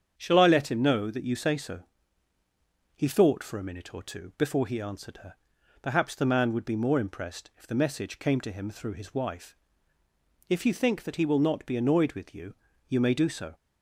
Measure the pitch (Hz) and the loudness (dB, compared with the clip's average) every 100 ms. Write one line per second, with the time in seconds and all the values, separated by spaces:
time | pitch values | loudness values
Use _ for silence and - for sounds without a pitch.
0 | _ _ - 170 180 156 - 117 139 117 | _ _ 4 8 8 6 2 0 2 2
1 | 104 120 123 123 156 147 - 87 - _ | -2 -6 -4 -2 -2 -2 -6 -14 -16 _
2 | _ _ _ _ _ _ _ _ _ _ | _ _ _ _ _ _ _ _ _ _
3 | 143 - 170 123 - 104 95 90 - 92 | 0 6 6 4 -6 -8 -8 -10 -12 -14
4 | - 90 90 - 147 143 110 117 101 98 | -12 -14 -16 -4 0 0 -2 -4 -6 -10
5 | - - 90 - _ _ _ _ 139 156 | -12 -16 -20 -20 _ _ _ _ -2 -2
6 | - - 131 127 120 117 117 110 120 147 | -2 -2 2 2 2 0 -2 -2 0 0
7 | 101 - 87 - - _ - 117 151 - | -2 -6 -10 -12 -18 _ -6 -2 -2 -2
8 | 98 - 147 131 117 98 98 - 117 92 | -10 -4 0 0 -2 -8 -10 -8 -10 -10
9 | 98 135 123 87 - _ _ _ _ _ | -8 -6 -6 -8 -16 _ _ _ _ _
10 | _ _ _ _ _ 180 247 180 247 208 | _ _ _ _ _ 0 0 0 0 0
11 | - - 160 143 156 151 - 120 123 165 | -6 -2 2 4 2 0 -4 0 2 4
12 | 156 98 90 80 90 - _ _ _ 127 | 2 -2 -12 -14 -14 -16 _ _ _ 0
13 | 123 127 160 - 80 - _ _ | 2 2 0 -2 -12 -14 _ _